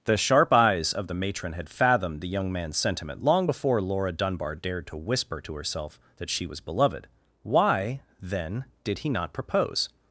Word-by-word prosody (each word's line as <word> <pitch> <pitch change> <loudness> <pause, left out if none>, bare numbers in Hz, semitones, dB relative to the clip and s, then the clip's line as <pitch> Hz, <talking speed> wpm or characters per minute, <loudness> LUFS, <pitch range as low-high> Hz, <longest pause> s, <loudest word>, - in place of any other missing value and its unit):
The 110 -2 +4
sharp 90 - +6
eyes 100 -9 +6
of 100 - -5
the 90 - -7
matron 90 -1 -4
had 85 -2 -9
fathomed 95 -12 +2
the 90 - -6
young 95 0 -3
man's 85 -5 -5
sentiment - - -2
long 185 0 +4
before 135 -6 +1
Laura 95 -1 -2
Dunbar 85 -4 -3
dared 90 +2 -6
to 80 - -11
whisper 95 -3 -2
to 80 - -10
herself 75 0 -6 0.2
that - - -10
she - - -1
was - - -10
beloved. - - 0 0.3
Why, 120 +9 +2 0.2
then, 95 +6 -5 0.2
did 100 -3 -3
he 155 - -4
not 85 - -2
propose? - - 0
95 Hz, 185 wpm, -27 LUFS, 85-110 Hz, 0.3 s, sharp